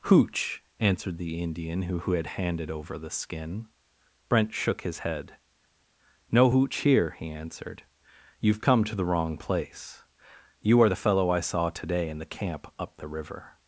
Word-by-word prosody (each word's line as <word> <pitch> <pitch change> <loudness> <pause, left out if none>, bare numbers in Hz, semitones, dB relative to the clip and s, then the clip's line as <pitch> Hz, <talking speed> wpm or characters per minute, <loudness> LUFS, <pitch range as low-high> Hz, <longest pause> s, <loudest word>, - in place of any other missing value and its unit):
"Hooch," - - +4 0.2
answered 95 -4 +1
the 85 -1 -5
Indian 85 +2 -4
who 90 -1 -3
who 90 +2 -2
had 80 0 -2
handed 85 -4 -2
over 75 -1 -7
the - - -10
skin. 85 +8 -6 0.6
Brent 110 -2 +3
shook - - -1
his - - -5
head: - - -5 1.0
"No 125 +2 +8
hooch 130 +2 +3
here," 135 - +4
he 80 - -10
answered, 80 +1 -10 0.6
"You've 105 0 +2
come 125 -5 +5
to 110 0 -5
the 95 -3 -1
wrong 80 -3 0
place. - - -5 0.6
You 120 +3 +6
are 110 - +8
the 95 -4 0
fellow 95 -3 +3
I 90 -1 +2
saw 85 -1 0
today 85 0 -3
in 75 - -8
the 80 - -9
camp - - -7
up - - -8
the 75 - -11
river. 80 0 -10
90 Hz, 170 wpm, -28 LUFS, 80-105 Hz, 1.0 s, No